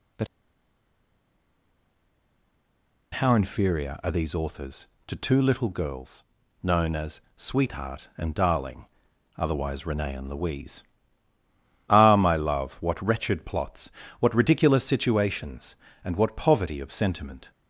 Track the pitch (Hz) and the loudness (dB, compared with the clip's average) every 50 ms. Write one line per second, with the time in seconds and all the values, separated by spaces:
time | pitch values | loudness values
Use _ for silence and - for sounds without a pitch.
0 | _ _ _ - 110 - _ _ _ _ _ _ _ _ _ _ _ _ _ _ | _ _ _ -8 -8 -8 _ _ _ _ _ _ _ _ _ _ _ _ _ _
1 | _ _ _ _ _ _ _ _ _ _ _ _ _ _ _ _ _ _ _ _ | _ _ _ _ _ _ _ _ _ _ _ _ _ _ _ _ _ _ _ _
2 | _ _ _ _ _ _ _ _ _ _ _ _ _ _ _ _ _ _ _ _ | _ _ _ _ _ _ _ _ _ _ _ _ _ _ _ _ _ _ _ _
3 | _ _ - - 135 131 120 110 95 - - - 98 95 85 78 71 69 71 - | _ _ -6 0 2 4 4 4 2 0 0 0 0 2 2 0 -2 -6 -8 -6
4 | - 82 80 85 82 78 - 82 80 76 - - 71 67 65 - - _ _ _ | -6 -2 -2 0 -2 -2 -2 -4 -4 -4 -6 -10 -12 -10 -10 -12 -14 _ _ _
5 | _ - - - - - 131 135 135 135 131 - 123 104 87 - 82 71 67 65 | _ -10 -6 -6 0 2 2 4 4 2 0 0 -2 -6 -4 -4 -6 -4 -6 -10
6 | 65 - - - _ _ _ _ _ _ _ _ - 90 87 85 82 80 80 78 | -12 -14 -16 -16 _ _ _ _ _ _ _ _ 0 2 2 2 2 0 -2 -4
7 | 78 78 - - _ _ _ - - - - 135 135 123 - 71 67 67 67 - | -4 -6 -10 -14 _ _ _ -4 -4 -2 0 0 0 0 -4 -10 -10 -10 -12 -12
8 | - - _ - 82 80 73 - 95 87 82 73 67 65 64 62 - _ _ _ | -16 -20 _ -6 -6 -4 0 2 2 2 2 0 -2 -6 -12 -14 -20 _ _ _
9 | _ _ _ _ _ _ _ - 85 78 78 71 69 71 69 73 - 82 76 76 | _ _ _ _ _ _ _ -4 -2 -2 -2 -2 -2 -4 -4 -6 -6 -4 -4 -4
10 | 76 69 67 67 67 65 71 71 87 85 73 69 67 - - - _ _ _ _ | -4 -4 -6 -8 -8 -8 -6 -4 -4 -4 -4 -6 -10 -12 -14 -16 _ _ _ _
11 | _ _ _ _ _ _ _ _ _ _ _ _ _ _ _ _ _ - 104 107 | _ _ _ _ _ _ _ _ _ _ _ _ _ _ _ _ _ 6 8 8
12 | 110 110 104 101 95 87 82 80 76 76 73 69 67 65 - - - 85 85 - | 10 10 8 6 6 4 2 2 0 -2 -2 -2 -4 -6 -8 -4 -2 -2 -2 -2
13 | 98 101 110 - - - 101 80 - - - 85 71 - - - - - _ - | 0 -2 -2 -2 0 -4 -4 -4 -4 -6 -4 -4 -6 -6 -8 -10 -10 -10 _ -20
14 | - - - - - 113 - 117 117 - 160 - - 147 135 131 - - 135 123 | -20 -20 -6 0 0 2 4 4 4 4 4 4 4 4 4 4 2 0 0 0
15 | - 127 110 104 104 101 - - - 71 65 64 - - - _ _ - - _ | 0 0 2 2 2 0 -2 -6 -10 -12 -12 -12 -14 -14 -16 _ _ -20 -20 _
16 | - 87 87 90 110 107 - - - 160 156 113 92 78 76 69 69 - - - | -6 -4 2 2 2 0 0 0 4 4 4 4 2 -4 -4 -8 -8 -6 -2 0
17 | 110 95 90 - 73 67 67 64 - - _ _ _ | 0 0 0 -2 -8 -12 -14 -16 -18 -20 _ _ _